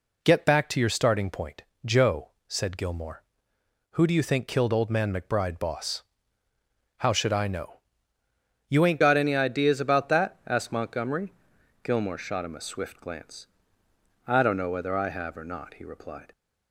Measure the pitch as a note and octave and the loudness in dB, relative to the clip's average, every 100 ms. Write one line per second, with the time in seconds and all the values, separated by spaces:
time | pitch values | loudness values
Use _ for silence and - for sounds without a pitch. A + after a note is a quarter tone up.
0 | _ _ - E3 - D3 - C3+ A2+ - | _ _ 2 4 4 2 2 0 0 2
1 | B2 G#2 F#2+ - D#2 - _ _ A#2 A#2+ | 2 2 -2 -6 -10 -12 _ _ 0 4
2 | B2 D#2 - _ _ - G2 F2+ F#2 E2+ | 4 2 -8 _ _ -6 -6 -4 -6 -6
3 | D#2+ - _ _ _ _ _ _ _ - | -10 -12 _ _ _ _ _ _ _ 0
4 | E3 E3+ C3 C3+ A2+ C3+ A#2+ A2+ A2 A2+ | 2 2 2 -2 0 0 2 2 0 0
5 | G#2+ F#2 - G#2+ F#2 E2 E2+ D2 - - | 0 -2 -2 -2 -2 -2 -6 -4 -8 -8
6 | _ _ _ _ _ _ _ _ _ _ | _ _ _ _ _ _ _ _ _ _
7 | B2+ A2 A2 G#2 G2+ F2+ C#2+ - _ _ | 0 0 0 0 -2 -4 -8 -16 _ _
8 | _ _ _ _ _ _ _ C#3+ F3 D3+ | _ _ _ _ _ _ _ 2 2 6
9 | D3 D3 C#3+ C#3 C3 B2 C#3+ C3+ C3+ C#3 | 4 6 2 0 0 2 0 0 2 2
10 | C3 D#3+ G3 - - A#2+ - A#2 A2+ B2 | 4 2 2 -6 -4 -4 -2 -6 -4 -6
11 | A#2 D3+ G3 _ _ _ _ _ - A#2+ | -4 -6 -8 _ _ _ _ _ -2 -2
12 | G2+ E2+ - G2 F2 D2+ - - F#2 - | -2 -6 -6 -6 -6 -10 -12 -8 -10 -10
13 | F2+ D#2+ - - - _ _ _ _ _ | -14 -14 -14 -20 -20 _ _ _ _ _
14 | _ _ - B2+ A#2+ F#2+ F2+ F2+ F2+ F#2+ | _ _ 0 4 4 2 -2 -2 -2 -2
15 | G2 F2+ E2+ E2 D#2+ F2 - - E2+ D#2 | -2 -4 -8 -10 -12 -12 -12 -18 -18 -16
16 | - D2+ - _ _ _ _ | -16 -16 -18 _ _ _ _